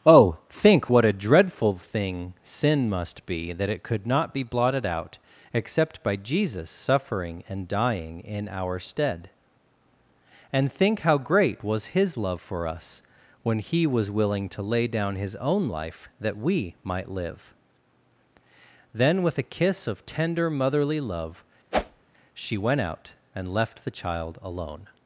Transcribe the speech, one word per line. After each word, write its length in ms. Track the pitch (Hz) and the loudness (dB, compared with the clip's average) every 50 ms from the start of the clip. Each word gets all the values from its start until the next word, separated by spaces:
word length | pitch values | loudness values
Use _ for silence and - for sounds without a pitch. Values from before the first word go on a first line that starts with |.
| _ | _
"Oh, 320 | 156 165 151 113 90 80 - _ _ | 12 10 10 10 8 2 -4 _ _
think 400 | - - - 208 208 143 - | -10 6 6 8 8 8 4
what 160 | - 123 120 113 | 6 6 6 6
a 80 | 110 | 6
dreadful 600 | 101 95 98 107 139 175 202 180 - - 117 104 95 | 2 2 2 6 6 6 6 4 0 0 0 0 0
thing 600 | 90 - - - 110 101 95 92 90 87 92 92 _ | 0 -10 -6 -4 -2 -2 -2 -4 -4 -6 -8 -10 _
sin 480 | _ - - - - 147 156 143 127 107 | _ -16 -6 0 2 2 2 2 2 0
must 360 | 98 90 85 - - - _ | 0 -2 -4 -6 -8 -14 _
be 260 | - 87 82 82 85 | -6 -4 -4 -4 -6
that 180 | 87 85 101 98 | -4 -2 -2 -2
it 140 | 104 82 - | -2 -4 -4
could 240 | - 117 104 95 | -4 -4 -4 -2
not 260 | 113 127 147 160 - - | 0 0 0 0 -2 -6
be 100 | 139 131 | -8 -6
blotted 420 | 113 123 123 120 127 135 135 113 | -4 -2 0 0 2 0 0 -2
out 320 | 92 85 82 82 - - - _ _ - - - - - | -2 -2 -4 -6 -8 -16 -20 _ _ -20 -20 -20 -4 -4
except 480 | 117 110 - - - 156 156 - - - | -4 -4 -2 0 0 0 0 -2 -4 -2
by 120 | 104 101 | -2 -2
Jesus 560 | 98 98 110 143 196 214 156 107 90 82 - | -2 -4 -4 -2 -2 -2 -2 -4 -8 -10 -10
suffering 720 | - - - - 135 139 - - 117 95 87 85 82 85 - - | -14 -8 0 0 0 0 0 -2 -4 -4 -4 -6 -8 -12 -10 -8
and 180 | 98 98 92 | -8 -8 -6
dying 540 | 87 101 101 117 127 113 90 80 80 82 85 | -4 -2 0 0 0 0 -2 -6 -8 -12 -14
in 260 | - - 107 104 104 | -12 -8 -8 -8 -8
our 320 | 98 92 95 92 90 92 90 | -8 -6 -6 -4 -4 -4 -6
stead! 500 | - - - - 147 135 95 85 87 - _ _ _ _ _ _ _ _ _ _ _ _ _ _ _ _ _ _ _ _ - - - _ - | -8 -8 -4 -2 -2 -2 -2 -6 -12 -20 _ _ _ _ _ _ _ _ _ _ _ _ _ _ _ _ _ _ _ _ -20 -20 -14 _ 0
And 180 | 135 135 131 | 0 0 0
think 300 | - - 190 202 220 202 | 2 2 2 2 2 0
how 160 | - 170 151 | 2 2 2
great 480 | 143 127 - - 202 190 127 92 - - | 2 2 2 2 4 4 2 0 -4 -4
was 220 | 104 107 110 - | -2 -2 -2 -4
His 280 | - - 185 196 185 151 | -2 0 0 0 0 -2
love 240 | 120 104 92 90 85 | -4 -4 -4 -4 -6
for 260 | - - 101 87 85 | -8 -8 -6 -4 -4
us, 360 | 80 80 87 - - - - _ _ _ _ _ _ _ _ _ | -4 -6 -8 -12 -16 -18 -18 _ _ _ _ _ _ _ _ _
when 160 | 117 113 107 | -2 -2 -2
He 260 | 104 - - 170 165 | -2 -2 0 0 2
was 240 | 151 127 117 104 98 | 2 2 0 0 0
willing 380 | 101 107 107 101 104 101 98 92 | 0 0 0 0 0 -2 -4 -6
to 120 | - - | -8 -8
lay 260 | 101 104 120 117 120 | -4 -2 0 0 0
down 280 | 117 110 110 101 98 98 | 0 -2 -2 -2 -2 -2
His 200 | 95 101 95 107 | -4 -6 -6 -6
own 320 | - 120 139 180 208 185 | -6 -4 -2 -2 0 -2
life 420 | 117 85 78 78 82 - - - - _ _ | -2 -4 -6 -6 -8 -10 -14 -20 -20 _ _
that 160 | 104 107 98 | -4 -4 -4
we 380 | 104 110 160 202 170 104 87 82 _ | -2 -4 -2 -2 -2 -4 -6 -10 _
might 300 | _ 95 92 92 92 - | _ -6 -6 -4 -6 -6
live!" 420 | 95 95 87 82 - - - - _ _ _ _ _ _ _ _ _ _ _ _ _ _ _ _ _ - _ _ _ _ - - - _ _ _ - | -6 -6 -6 -6 -8 -12 -20 -20 _ _ _ _ _ _ _ _ _ _ _ _ _ _ _ _ _ -20 _ _ _ _ -20 -20 -20 _ _ _ -2
Then 280 | 110 123 143 175 190 | 2 2 2 4 2
with 160 | 180 170 - | 0 0 0
a 60 | - 123 | -2 -6
kiss 420 | _ - - 165 190 185 - - | _ -2 0 0 0 0 -2 -6
of 200 | 123 101 - _ | -8 -8 -8 _
tender 440 | - - - 160 170 170 165 170 165 | -10 -6 -4 -4 -2 -2 -2 -2 -2
motherly 520 | 151 135 131 135 139 147 147 143 156 151 | 0 0 0 0 2 0 0 0 -2 -4
love, 420 | 139 110 87 85 80 82 85 - _ _ _ _ _ _ - - - - _ _ _ _ _ _ _ _ _ | -4 -4 -4 -6 -6 -8 -10 -16 _ _ _ _ _ _ -4 -4 -4 -4 _ _ _ _ _ _ _ _ _
she 220 | - - - 113 | -14 -6 -4 -4
went 240 | 98 98 117 139 147 | -2 0 0 0 0
out 340 | 104 82 - - _ - - _ _ _ _ | 0 -4 -6 -8 _ -20 -20 _ _ _ _
and 140 | 95 92 | -10 -8
left 360 | 92 92 107 113 - - - _ | -2 0 0 0 -2 -4 -12 _
the 60 | - | -12
child 480 | - - - 90 85 85 82 82 82 - | -10 -6 -6 -4 -4 -4 -6 -8 -10 -12
alone. 460 | - 95 87 90 85 76 76 78 98 - _ _ _ | -12 -10 -8 -8 -8 -8 -10 -14 -16 -20 _ _ _